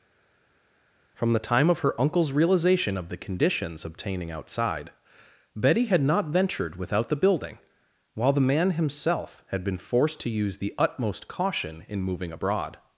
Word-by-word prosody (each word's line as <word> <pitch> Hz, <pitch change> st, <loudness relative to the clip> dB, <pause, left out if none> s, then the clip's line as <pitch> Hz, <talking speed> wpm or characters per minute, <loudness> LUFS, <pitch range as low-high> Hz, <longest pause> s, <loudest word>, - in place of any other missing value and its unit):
From 115 Hz, 0 st, 0 dB
the 115 Hz, -, +3 dB
time 120 Hz, +9 st, +3 dB
of 175 Hz, -, +3 dB
her -, -, 0 dB
uncle's 155 Hz, +1 st, +2 dB
realization 175 Hz, -, +4 dB
of 85 Hz, -2 st, -7 dB
the 90 Hz, -, -7 dB
conditions 85 Hz, -4 st, -1 dB
obtaining 90 Hz, +1 st, -6 dB
outside 80 Hz, -2 st, -3 dB, 0.6 s
Betty 230 Hz, -, +4 dB
had 180 Hz, -9 st, +3 dB
not 155 Hz, +8 st, +2 dB
ventured 180 Hz, -, 0 dB
without 100 Hz, +5 st, -1 dB
the 150 Hz, -, 0 dB
building, 190 Hz, +1 st, +1 dB, 0.6 s
while 130 Hz, +5 st, +2 dB
the 140 Hz, -, +3 dB
man 155 Hz, +8 st, +3 dB
himself 160 Hz, 0 st, -1 dB
had 95 Hz, -1 st, -4 dB
been 95 Hz, -2 st, -2 dB
forced 150 Hz, +10 st, 0 dB
to 120 Hz, -, -3 dB
use 105 Hz, -3 st, -2 dB
the 100 Hz, 0 st, -5 dB
utmost 110 Hz, -6 st, -1 dB
caution 100 Hz, -, -3 dB
in 100 Hz, -2 st, -4 dB
moving 90 Hz, -2 st, -4 dB
abroad. 80 Hz, -, -3 dB
120 Hz, 155 wpm, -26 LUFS, -, 0.6 s, realization